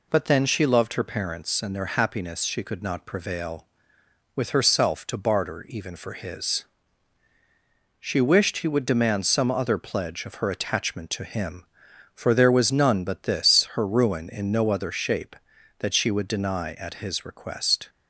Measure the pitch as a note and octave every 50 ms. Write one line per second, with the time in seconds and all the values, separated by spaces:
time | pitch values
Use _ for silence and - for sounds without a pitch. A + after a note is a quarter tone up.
0 | _ _ - D#3+ - - D3 C3+ C3+ C3 - - D#3 C3+ B2 A#2 A2+ - - -
1 | A2+ - - A2 G2 F2 E2 E2 D#2+ - - - A2+ G2+ G2 G2 F#2+ F#2+ - -
2 | A2+ A2 - A2+ F2+ E2+ E2+ - - - - B2 G2+ - A2 F2 G2+ G2 F2 F2
3 | _ - - F#2+ E2+ G2+ F2+ F2 E2+ E2 E2 E2 _ _ _ _ _ _ _ _
4 | _ _ _ _ _ _ _ - A#2+ - - C#3 A#2+ - - - B2+ F#2 D#2 -
5 | - - - G#2 F#2+ A2 G#2+ G2+ F2+ F2+ E2 F2 - - C3 A2 F#2 F#2 F2 -
6 | - G2 - - - F#2 F2 - - - - - - _ _ _ _ _ _ _
7 | _ _ _ _ _ _ _ _ _ _ _ _ _ _ _ _ _ _ _ _
8 | - - - C#3+ B2 B2+ E3+ G3+ G3+ - - - - D#3+ D3 C#3+ C3 - B2+ A#2
9 | A#2 A2+ G#2+ G2 F#2 - - - C3 B2 B2+ A2 B2 A#2+ A2 F2 - - - G#2
10 | F2+ E2 E2+ - - G2 - - - G2+ F#2 _ - - - - - - - -
11 | E2 - - - G2 - - A2+ G2 E2 E2 F2 - _ _ _ _ - - -
12 | - _ _ - - B2+ A#2 A#2 B2+ B2+ B2 B2+ A#2+ - C3 C#3 D3 C3+ A2 F#2+
13 | F2+ G2 F#2+ _ - - G2 D#2 - - - - - - - - G#2+ F#2+ G#2 B2
14 | B2 G#2+ F2+ D#2+ D#2+ - - G2 G2+ G2+ G#2 A2+ A2+ A2 G#2 F#2 G2 E2 - -
15 | - - A2+ E2 - _ - - _ _ _ _ - _ _ _ - G2+ - -
16 | - A#2 G2+ G#2 G2 - A2+ G2 G2 G2 F#2+ F2+ E2+ D#2 E2 - - F2 - -
17 | - G2 E2+ - - - - - - - - - - - - - - - _ _
18 | _